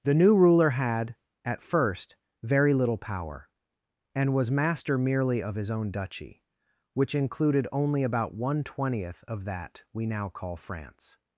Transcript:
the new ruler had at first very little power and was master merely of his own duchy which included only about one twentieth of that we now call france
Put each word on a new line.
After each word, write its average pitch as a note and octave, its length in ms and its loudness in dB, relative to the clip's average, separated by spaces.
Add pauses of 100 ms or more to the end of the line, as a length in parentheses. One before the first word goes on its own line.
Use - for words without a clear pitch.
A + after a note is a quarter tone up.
the C#3+ 120 2
new F#3 180 6
ruler E3+ 380 8
had A#2 420 -2 (320)
at A#2+ 160 -6
first - 540 -2 (260)
very C#3 320 4
little B2 240 2
power E2+ 520 -10 (680)
and C3+ 180 0
was C3 160 0
master C#3+ 480 0
merely B2+ 460 0
of G2+ 100 -6
his G#2 160 -4
own A2 220 -4
duchy F#2 500 -10 (540)
which C3+ 180 0
included C#3 580 0
only C#3+ 300 0
about A#2 320 -2
one C#3 300 -2
twentieth A#2 640 -6
of G#2 160 -8
that F#2 400 -8 (100)
we A2+ 140 -4
now G#2 220 -4
call F2 260 -8
france - 640 -14 (180)